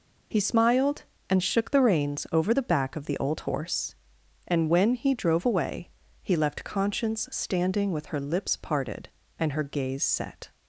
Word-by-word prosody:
He 215 Hz, -, +3 dB
smiled 240 Hz, +7 st, +3 dB, 0.3 s
and 185 Hz, -1 st, +3 dB
shook 230 Hz, +6 st, +1 dB
the 280 Hz, -1 st, +5 dB
reins 145 Hz, -, +2 dB
over 165 Hz, +8 st, +3 dB
the 275 Hz, -, +2 dB
back 140 Hz, -, 0 dB
of 150 Hz, -, -5 dB
the 145 Hz, -2 st, -3 dB
old 145 Hz, +3 st, -2 dB
horse 160 Hz, +4 st, -3 dB, 0.5 s
and 165 Hz, -3 st, +1 dB
when 190 Hz, +8 st, +4 dB
he 270 Hz, +2 st, +1 dB
drove 170 Hz, -7 st, +1 dB
away 180 Hz, -, -1 dB, 0.3 s
he 180 Hz, -4 st, +1 dB
left 150 Hz, -1 st, -1 dB
Conscience 220 Hz, +4 st, -1 dB
standing 185 Hz, +2 st, 0 dB
with 155 Hz, -3 st, -4 dB
her 145 Hz, -, 0 dB
lips 165 Hz, +8 st, -1 dB
parted 135 Hz, -8 st, -4 dB, 0.3 s
and 155 Hz, -3 st, 0 dB
her 155 Hz, 0 st, -1 dB
gaze 135 Hz, -1 st, -3 dB
set. -, -, 0 dB
175 Hz, 170 wpm, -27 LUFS, 150-220 Hz, 0.5 s, the